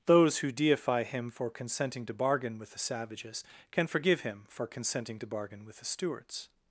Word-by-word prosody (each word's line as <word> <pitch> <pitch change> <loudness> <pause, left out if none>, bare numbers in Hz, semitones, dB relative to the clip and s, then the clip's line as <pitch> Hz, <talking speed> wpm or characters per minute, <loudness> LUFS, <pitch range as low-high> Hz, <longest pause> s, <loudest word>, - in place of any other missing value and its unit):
Those 170 -3 +9
who 140 - 0
deify 130 -3 +4
him 120 0 -5
for 120 +1 -4
consenting 125 +1 -3
to 115 - -5
bargain 130 -1 +1
with 110 -1 -13
the - - -13
savages 110 -1 -4 0.3
can 175 -2 +3
forgive 170 +1 +4
him 105 -3 -7
for 120 +4 -6
consenting 115 -2 -3
to 120 - -8
bargain 105 -1 -7
with 110 0 -17
the - - -15
Stuarts. - - -4
120 Hz, 190 wpm, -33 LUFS, 110-140 Hz, 0.3 s, Those